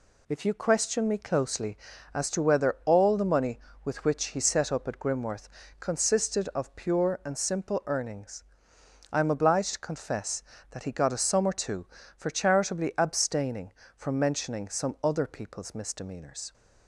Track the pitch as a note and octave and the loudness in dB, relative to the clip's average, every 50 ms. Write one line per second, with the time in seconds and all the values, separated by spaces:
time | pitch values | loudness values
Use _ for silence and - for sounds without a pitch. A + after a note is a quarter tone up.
0 | _ _ _ _ _ _ D3+ - - G3+ G#3 - - A3+ A3 A3 - - - A#3 | _ _ _ _ _ _ -6 -2 -2 -2 -2 0 2 2 4 4 2 -4 -2 -2
1 | A3 A3 G#3 G3+ - - F3+ D3 C3+ - - - A2 G#2+ G2+ - - - - - | 0 0 -2 -4 -2 0 0 0 0 0 -4 -6 -6 -6 -6 -10 -18 -20 -20 -20
2 | - - - C#3 C#3+ - - D#3+ D3+ D#3 D3+ C#3 C#3 C3+ - - - D#3 E3 F3+ | -20 -8 -6 -6 -4 -2 -2 2 4 4 4 6 4 2 0 0 2 6 6 6
3 | F#3+ G3+ G#3+ G3+ G3+ F#3 E3 C#3 C3 B2 A#2 - - - - - - C#3+ C3 - | 6 6 4 2 2 2 2 2 0 0 -4 -8 -14 -20 -20 -8 -8 -8 -8 0
4 | - D3+ D3 - - - - C#3 - - - E3 C#3+ - C#3+ B2+ - C3 A#2+ - | 0 0 0 0 -4 -6 -6 -2 -2 0 2 2 0 2 -2 -2 -2 -6 -8 -2
5 | - C#3 C3+ B2+ A#2+ A2+ G#2 G#2 - - - - - - - - - - E3+ - | -2 -2 0 0 -2 -4 -6 -6 -10 -18 -20 -20 -20 -20 -20 -8 -6 -6 -2 -2
6 | - - A3 A3 - - - G#3 F#3+ - - C#3 C3 - _ - - F3 F3 F3 | 2 2 2 2 2 0 -2 -2 -4 -2 -4 -4 -6 -6 _ -8 -2 0 2 4
7 | F3+ F3+ F#3 - - C#3+ C#3+ - - - F#3 G3 F#3+ - G#3 F#3+ _ - C#3+ C3+ | 4 2 0 -2 -6 -8 -6 -4 -2 -2 -2 -4 -2 -2 -4 -4 _ -2 -2 -2
8 | B2 A#2 G#2+ G2+ G2+ - - - - _ - _ _ _ _ - - - - - | -2 -4 -8 -12 -12 -14 -16 -18 -18 _ -20 _ _ _ _ -20 -20 -20 -20 -20
9 | - - - D3+ D#3 D#3 D3+ C#3+ D#3 D#3 E3+ F#3+ G3 - - - - - D#3+ - | -14 -2 0 2 2 2 2 4 6 6 6 4 2 -2 -8 -8 -8 -10 -10 -10
10 | - - C3+ G#2 F#2+ - - - - - - - - - - B2+ - C#3+ A#2+ - | -4 -4 -4 -4 -2 -6 -8 -8 -10 -18 -20 -20 -20 -14 -14 -6 -6 -6 0 2
11 | C#3+ C3 B2 A#2+ - - - F#3+ F#3+ F#3+ F3+ - - - G#2+ F#2 F2 _ - - | 2 2 2 0 0 2 2 2 2 2 -2 -2 -4 -4 -4 -6 -6 _ -20 -20
12 | - - - _ - D#3 - - - F#3+ F#3+ G3 G3 - F#3+ E3 D#3+ D3 - - | -20 -20 -20 _ -8 -6 -4 2 4 6 6 6 4 2 -2 -2 -2 -2 2 0
13 | E3+ D#3+ - - - - - D3+ C#3 C3 A#2 G#2+ F2+ G2+ _ _ - - _ _ | 0 0 2 -2 -2 0 0 0 0 -2 -4 -6 -8 -10 _ _ -20 -20 _ _
14 | - D3 C3+ C3+ C#3+ C#3+ C#3+ - - - A#2+ G#2+ G2+ F#2+ - - - C3+ - _ | -4 -2 0 2 2 2 2 -2 -4 -6 -6 -6 -6 -6 -6 -4 -4 -4 -4 _
15 | - D3+ D#3 D#3+ C#3 - - - G#2+ - - - F#2+ - - A2 G#2 - - - | -2 0 0 0 -2 -4 -6 -12 -12 -10 -10 -12 -12 -10 -10 -8 -8 -8 -8 -8
16 | F#2+ F#2+ F#2 F2 D#2 C#2+ - - - - _ _ _ _ _ _ _ | -10 -10 -10 -12 -14 -14 -14 -14 -14 -14 _ _ _ _ _ _ _